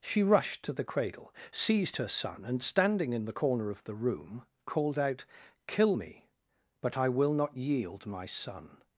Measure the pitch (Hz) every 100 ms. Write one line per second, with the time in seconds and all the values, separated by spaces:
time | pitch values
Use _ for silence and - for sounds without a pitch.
0 | - 208 196 208 - - - 135 - -
1 | 107 - - - - - - 220 - -
2 | 110 - 98 - 107 127 - - 196 208
3 | 143 120 107 - 143 123 107 101 - 107
4 | 123 85 80 113 - _ - 160 151 143
5 | 139 131 - - - _ - - 214 156
6 | 80 - _ _ _ _ _ _ 123 131
7 | 131 127 143 147 147 127 135 139 90 98
8 | 104 95 92 - - 92 76 - _